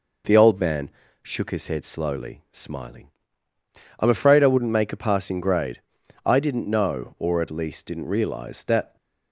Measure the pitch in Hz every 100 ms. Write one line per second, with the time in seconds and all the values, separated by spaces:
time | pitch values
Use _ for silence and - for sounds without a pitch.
0 | _ _ - 107 113 101 87 76 69 _
1 | _ _ - - 101 85 - 78 - -
2 | 76 69 60 58 _ - - 71 60 60
3 | - _ _ _ _ _ _ - - -
4 | 117 113 139 143 139 131 120 110 107 107
5 | 110 98 - 92 92 90 69 60 _ _
6 | _ _ - 127 147 123 95 107 95 69
7 | 60 _ 85 85 82 80 80 - - 82
8 | 76 104 98 58 58 - - 113 - _
9 | _ _ _